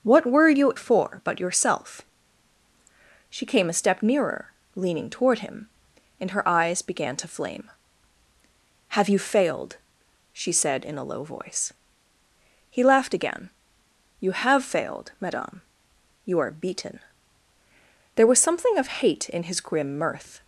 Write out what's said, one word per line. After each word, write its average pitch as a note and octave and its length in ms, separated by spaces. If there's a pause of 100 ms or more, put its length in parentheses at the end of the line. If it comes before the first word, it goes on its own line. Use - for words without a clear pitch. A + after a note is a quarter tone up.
"What B3 220
were D4 240
you C#4+ 240
for - 500
but - 160
yourself?" - 600 (1300)
She - 160
came F#3 240
a F3 100
step F#3+ 220
nearer, A#3 500 (220)
leaning F3+ 360
toward B3 300
him, - 300 (480)
and F#3 120
her G3 180
eyes E3+ 320
began - 360
to - 120
flame. - 420 (1200)
"Have G3+ 200
you G3 100
failed?" - 580 (560)
she - 200
said C3+ 340
in D3 100
a C3+ 140
low C3 120
voice. - 500 (1000)
He B3 120
laughed C4+ 300
again. - 380 (720)
"You F#3 100
have C4 340
failed, - 560
madame. - 400 (640)
You F3 140
are D3+ 240
beaten." - 380 (1120)
There A3+ 120
was A#3+ 140
something F4 380
of - 240
hate - 260
in E3+ 160
his E3+ 160
grim C#3+ 380
mirth. - 380 (100)